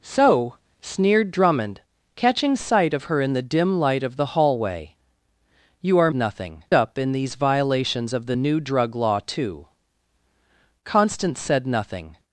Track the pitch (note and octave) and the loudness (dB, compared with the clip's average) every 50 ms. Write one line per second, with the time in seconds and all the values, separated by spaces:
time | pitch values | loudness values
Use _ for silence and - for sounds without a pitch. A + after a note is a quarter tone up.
0 | _ - - C4 C#4 C#4 F3 B2 A#2+ A#2+ - _ _ _ _ _ - - - - | _ -4 2 4 6 6 6 4 2 -4 -8 _ _ _ _ _ -18 -10 -4 0
1 | F#3+ G3 G#3 A3 A3 F#3+ E3+ F3+ F#3+ F3 D#3 B2+ A2 G#2 G2 - _ _ _ _ | 2 4 4 2 2 0 2 2 4 4 4 2 -2 -6 -10 -14 _ _ _ _
2 | _ _ _ - - A#3+ B3 - D4 C#4+ C#4 - - - A#3 G#3 F3 D#3 D3+ C#3 | _ _ _ 0 0 0 0 2 0 0 -2 -2 0 0 2 2 2 2 -2 -4
3 | - - E3 C#3+ C3+ C3+ C3+ B2+ B2+ A#2+ D#3 D#3+ E3+ F#3+ F#3+ F3 D3+ C3+ C3+ C3+ | -4 -2 -2 0 0 0 -2 -2 -2 -2 0 0 0 0 0 0 0 0 0 0
4 | C3 B2+ B2 C#3 C#3+ C#3 - E3 D#3 D3 C3 A#2 A2+ G2 F2+ E2 D#2 D2+ _ _ | -4 -6 -4 -4 -6 -2 0 2 2 2 2 0 -2 -4 -4 -8 -12 -16 _ _
5 | _ _ _ _ _ _ _ _ _ _ _ _ _ _ _ _ - F#3 F#3 F3 | _ _ _ _ _ _ _ _ _ _ _ _ _ _ _ _ -2 2 4 4
6 | E3 D#3+ C3 B2+ A#2 G#2+ - - F#2+ E2+ D#2+ D#2+ - _ F3+ C#3 A2+ - _ C#3 | 4 4 2 0 -2 -2 -4 -6 -12 -12 -12 -18 -4 _ 2 2 2 2 _ -4
7 | C3 C3 C3+ C3+ C3+ C3 - - C#3+ C3+ C#3 C#3 C#3 C#3 C3+ C3 C3 - - B2 | -4 -2 -2 -4 -4 -6 -4 -2 0 0 2 2 2 0 0 0 -2 -2 -4 -4
8 | A#2 A2+ B2 B2 A#2 A#2+ B2 B2 C3 D3 D3+ D#3+ D3+ C3 C3+ C3 A#2+ A#2 A#2 A#2 | -4 -4 -4 -6 -4 -2 -2 -2 0 0 -2 -2 -2 -2 0 0 0 0 -2 -2
9 | A#2 A2 G#2 G2+ _ - - E3+ C3+ G#2 E2+ D2 D#2+ _ _ _ _ _ _ _ | 0 0 0 0 _ -6 -6 -4 -4 -6 -6 -10 -16 _ _ _ _ _ _ _
10 | _ _ _ _ _ _ _ _ _ _ _ _ _ _ _ _ _ - - G#3+ | _ _ _ _ _ _ _ _ _ _ _ _ _ _ _ _ _ 0 2 2
11 | G#3 G#3+ - - - F3 C3 - - - D3+ C3 B2+ C3 B2 A2+ G#2 _ G2 F#2 | 2 2 0 -4 -4 -4 -4 -6 -2 0 0 0 0 -2 -2 -2 -4 _ -10 -12
12 | E2 D#2+ D#2 _ _ _ | -12 -14 -20 _ _ _